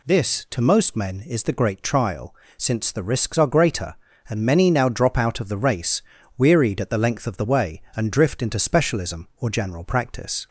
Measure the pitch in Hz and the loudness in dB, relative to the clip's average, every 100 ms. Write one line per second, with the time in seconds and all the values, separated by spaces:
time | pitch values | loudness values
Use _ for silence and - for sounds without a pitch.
0 | 131 180 123 - - - 120 220 - 117 | 2 2 2 -6 -6 0 4 4 2 -4
1 | 95 95 127 117 - 135 117 95 - 139 | -6 -8 -6 -4 -4 0 0 0 -2 0
2 | 110 76 60 _ _ - - 117 - 110 | 0 -4 -12 _ _ -8 -4 -2 -4 -6
3 | 92 127 - - 147 147 165 - 87 - | -4 -2 -2 2 4 4 4 0 -10 -12
4 | _ _ - 107 113 156 185 156 131 110 | _ _ -8 -2 2 4 4 4 2 2
5 | 127 - 117 - 101 101 131 92 - - | 2 2 0 -2 -6 -2 0 -2 -4 -8
6 | - - _ - 135 170 120 92 98 107 | -10 -20 _ 2 4 6 4 0 -2 0
7 | 117 107 123 - 107 135 92 80 - - | 0 -2 -8 -4 0 0 0 -8 -12 -4
8 | 110 123 156 - 113 107 - 135 120 107 | -2 2 2 2 -4 -4 0 0 0 -4
9 | 87 82 85 _ 120 110 98 85 87 127 | -6 -10 -14 _ -4 -2 -4 -8 -4 -4
10 | 117 - 82 - - | -4 -10 -10 -10 -10